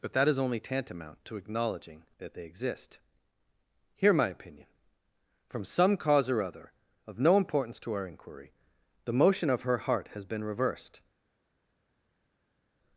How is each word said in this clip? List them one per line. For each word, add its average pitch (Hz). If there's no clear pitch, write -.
But 104
that 135
is 139
only 123
tantamount 87
to 113
acknowledging 98
that 87
they 90
exist. 98
Hear 196
my 131
opinion. 78
From 113
some 185
cause 147
or 123
other, -
of 101
no 165
importance 135
to 117
our 98
inquiry, 76
the 117
motion 165
of 127
her 123
heart 113
has 101
been 107
reversed. 107